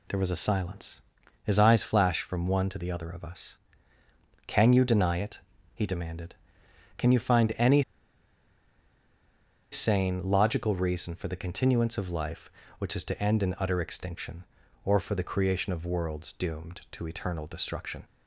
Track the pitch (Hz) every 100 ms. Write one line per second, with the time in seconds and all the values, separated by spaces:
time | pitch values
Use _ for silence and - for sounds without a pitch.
0 | _ 98 92 90 - 95 90 95 - -
1 | _ _ _ _ - 101 107 117 - 110
2 | 92 85 - 90 87 95 95 87 87 87
3 | 85 87 82 87 - - _ _ _ _
4 | _ _ _ _ - - 117 123 127 107
5 | 90 87 104 - _ _ _ - 104 87
6 | 85 82 85 - _ _ _ _ _ -
7 | 127 123 - 120 110 - 120 143 139 _
8 | _ _ _ _ _ _ _ _ _ _
9 | _ _ _ _ _ _ _ - - 101
10 | 95 92 95 98 107 107 110 92 90 90
11 | - 82 90 90 90 - 131 123 117 -
12 | 90 85 76 78 - - - - 98 -
13 | - - 104 107 95 - 92 90 82 -
14 | 87 87 - 85 - _ _ _ - 101
15 | - 92 - - 95 92 - 87 87 87
16 | 82 78 - - 87 80 82 87 - -
17 | 82 - 90 82 78 - - 76 - 73
18 | - _